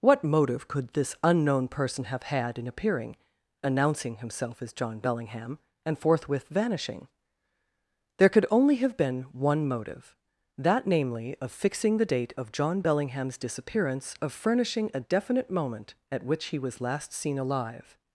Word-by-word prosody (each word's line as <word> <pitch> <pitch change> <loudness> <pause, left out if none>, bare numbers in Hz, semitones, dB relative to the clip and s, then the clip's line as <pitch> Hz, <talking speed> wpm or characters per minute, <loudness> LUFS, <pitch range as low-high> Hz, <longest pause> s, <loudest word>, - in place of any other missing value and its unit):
"What 275 -2 +7
motive 150 -5 +2
could 135 -5 -5
this 145 -3 0
unknown 150 -6 +4
person 135 0 -3
have 130 0 -6
had 125 -4 -2
in 120 - -7
appearing, 200 - -2 0.5
announcing 140 -2 +1
himself 115 0 -7
as 120 -3 -10
John 110 -3 -5
Bellingham, 115 +2 -4 0.3
and 160 -1 0
forthwith 155 -3 +1
vanishing? 200 - -2 1.1
There 195 0 +10
could 215 +1 +6
only 270 +6 +6
have 255 -1 0
been 130 -1 0
one 145 +3 +1
motive: 120 -5 -6 0.4
that, 180 - +3
namely, 130 -7 0
of 130 -2 -7
fixing 215 +2 +1
the 225 -1 +1
date 120 -1 0
of 130 -4 -8
John 155 - 0
Bellingham's 140 -5 0
disappearance 135 - -3
of 150 -4 -3
furnishing 230 - +1
a 135 - -4
definite 195 - 0
moment 125 - -4 0.2
at 130 -2 -4
which 155 +3 -1
he 155 - -3
was 130 -3 -6
last 130 +5 -4
seen 145 -3 -2
alive. 130 -4 -4
140 Hz, 155 wpm, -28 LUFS, 125-175 Hz, 1.1 s, There